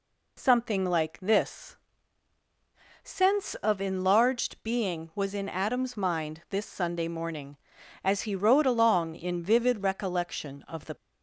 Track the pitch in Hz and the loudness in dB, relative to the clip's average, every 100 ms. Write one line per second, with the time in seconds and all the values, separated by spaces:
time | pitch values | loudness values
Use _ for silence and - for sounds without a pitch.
0 | _ _ _ - - 240 233 196 185 175 | _ _ _ -2 2 2 2 -2 2 2
1 | 156 - 185 214 143 - - - _ _ | 0 -4 2 2 2 -10 -20 -20 _ _
2 | _ _ _ _ _ _ _ _ - - | _ _ _ _ _ _ _ _ -20 -20
3 | - - 370 403 - - 214 196 196 190 | -18 0 2 2 -4 -4 0 0 0 0
4 | 185 208 247 254 - - 220 240 202 165 | 4 4 4 0 -6 -6 -2 0 0 -2
5 | 160 - 196 202 196 185 202 254 254 - | -6 -4 -2 -2 -4 -2 -2 -2 -4 -2
6 | 190 165 151 156 _ 196 208 - 170 170 | -2 0 -4 -8 _ -6 -6 -4 -2 -2
7 | 165 165 165 156 139 147 _ - - - | -2 -2 -4 -6 -10 -16 _ -20 -20 -4
8 | - 196 214 190 208 285 277 233 226 185 | -2 -2 -2 0 4 4 4 4 4 4
9 | 165 156 180 175 170 233 240 220 190 190 | 0 -6 -4 -4 2 2 4 0 -2 -2
10 | 196 180 175 - 147 139 - 160 - 156 | -2 -2 -2 -6 -8 -10 -10 -10 -8 -10
11 | _ _ | _ _